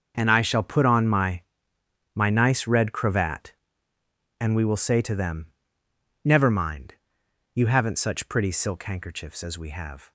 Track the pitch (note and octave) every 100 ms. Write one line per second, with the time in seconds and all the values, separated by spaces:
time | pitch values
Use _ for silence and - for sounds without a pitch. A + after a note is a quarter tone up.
0 | _ - A2+ A2+ A2 A#2 G#2 D3+ C3 A#2
1 | A2+ G#2 F#2 F2+ _ _ _ _ _ _
2 | _ - G#2 A2 B2 C3 - A#2 G#2+ -
3 | A2 F#2+ E2 D2 - _ _ _ _ _
4 | _ _ _ _ A2+ A2 A2 G#2+ - A#2
5 | A#2 G2 F2+ D#2+ D#2+ _ _ _ _ _
6 | _ _ D3 D3+ C3+ G#2 D#2+ D2+ C2 _
7 | _ _ _ _ _ - A#2 C3 A2+ -
8 | - - - B2 G2 F2 G#2+ F2+ - F#2
9 | F2+ - D#2 - F2 E2+ D#2 D#2+ D2+ C#2
10 | -